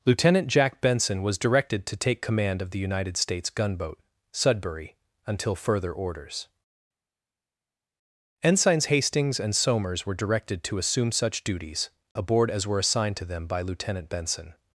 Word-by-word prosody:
Lieutenant 170 +9 +5
Jack 135 +1 +3
Benson 120 -6 +2
was 100 -1 -1
directed 120 -4 +2
to 105 - -6
take 125 +3 0
command 100 -4 -1
of 95 - -8
the 100 - -6
United 95 -1 -3
States 90 -2 0
gunboat, 95 -8 -4 0.3
'Sudbury,' 90 - -1 0.3
until 105 0 -2
further 95 0 -1
orders. 90 -2 -7 1.9
Ensigns 175 -2 +5
Hastings 140 -1 +2
and 105 -1 -2
Somers 95 -8 +2
were 100 - -4
directed 105 -2 -2
to 105 - -3
assume 115 +6 +1
such 115 0 0
duties 80 -6 -3 0.3
aboard 115 +3 +2
as 105 -1 -2
were 100 -1 -1
assigned 105 +1 +2
to 95 - -7
them 85 -2 -8
by 90 0 -3
Lieutenant 90 -1 -6
Benson. 85 0 -4
100 Hz, 145 wpm, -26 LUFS, 90-115 Hz, 1.9 s, Lieutenant